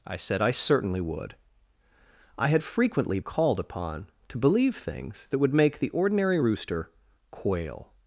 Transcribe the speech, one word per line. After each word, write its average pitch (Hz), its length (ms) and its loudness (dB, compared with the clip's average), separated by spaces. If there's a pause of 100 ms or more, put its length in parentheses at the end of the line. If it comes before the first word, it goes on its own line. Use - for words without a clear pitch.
I 92 100 -6
said 95 260 -2
I 110 100 4
certainly 101 500 2
would. 82 340 -6 (1000)
I 123 100 0
had 156 160 4
frequently 139 560 0
called 143 400 2
upon 87 480 -6 (220)
to 120 100 -8
believe 214 380 4
things - 520 -10
that 143 100 -2
would 135 140 2
make 151 260 4
the - 120 -2
ordinary 190 500 0
rooster 104 520 -2 (400)
quail. 85 640 -4 (140)